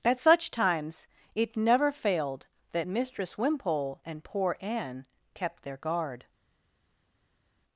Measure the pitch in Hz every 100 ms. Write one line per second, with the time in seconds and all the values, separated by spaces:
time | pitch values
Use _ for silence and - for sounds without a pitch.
0 | 233 254 320 330 - - 196 165 151 -
1 | - _ _ - 226 220 220 247 294 277
2 | 214 175 143 135 - _ _ 170 175 202
3 | 254 - 185 - 254 302 185 151 139 139
4 | - 156 - 202 185 - 196 233 143 127
5 | 139 _ _ - 175 - 143 135 156 170
6 | 156 123 - _ _ _ _ _ _ _
7 | _ _ _ _ _ _ _